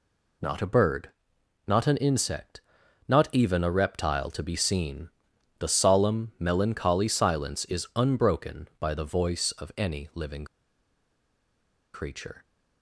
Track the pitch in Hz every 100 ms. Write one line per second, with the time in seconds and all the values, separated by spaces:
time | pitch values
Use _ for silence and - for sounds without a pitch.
0 | _ _ _ _ 76 76 95 127 90 69
1 | - _ _ _ _ _ - 104 147 139
2 | 143 131 - 78 - - _ _ _ _
3 | - 135 151 127 110 87 87 90 98 -
4 | 78 71 71 - 76 82 - 95 78 69
5 | - _ _ _ _ _ - - 98 98
6 | 104 110 113 _ 85 87 107 110 90 90
7 | 110 - 101 80 71 71 - 90 - -
8 | 131 127 113 82 - - 85 _ 80 76
9 | 76 90 87 87 - - 82 - 98 73
10 | 71 82 76 71 73 _ _ _ _ _
11 | _ _ _ _ _ _ _ _ _ -
12 | 76 65 - - _ _ _ _